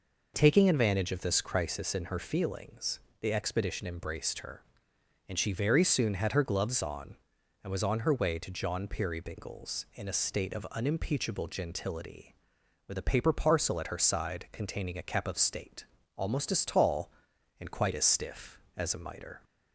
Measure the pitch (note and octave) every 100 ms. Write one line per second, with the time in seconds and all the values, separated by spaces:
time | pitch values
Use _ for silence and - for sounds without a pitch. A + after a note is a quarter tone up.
0 | _ _ _ - D3+ G3+ G3 D3 A2 G2
1 | F#2 F#2 F2+ - - F#2 E2+ - F#2+ -
2 | - F2+ - E3 D#3 - - - - -
3 | - _ A2+ G#2+ - A#2+ G2 - F#2+ E2+
4 | D#2 D#2+ - - - C2+ _ _ _ _
5 | _ _ - F#2+ G#2+ F#2+ G#2 C#3 F#3 -
6 | A2 F2+ G#2+ D3 C3+ G2 G#2+ B2+ D2+ C#2+
7 | - - _ _ _ _ G2 F#2+ G2+ A2
8 | A2+ C3+ F2+ E2 - F2+ F#2 F2+ G2+ -
9 | F#2+ E2 E2 E2 B1 A1 - - - -
10 | G2 F#2 - G#2 F#2+ G#2+ - - B2+ E3
11 | - C#3+ - G2+ E2+ - E2+ F2 G2 E2
12 | - E2 - _ _ _ _ _ - F#2+
13 | - B2 D#3+ - D#3 D#3+ - F2 - F2
14 | - E2 D#2+ F2+ - - G#2 G2+ F#2 F2
15 | - G2+ F#2+ F2 - E2+ - - - _
16 | _ - G2 C3 - F#3+ - F#3+ G#2 D2+
17 | - _ _ _ _ _ F2 - G2+ D2
18 | - - D2+ - - - - - E2+ E2+
19 | E2+ - - - _ _ _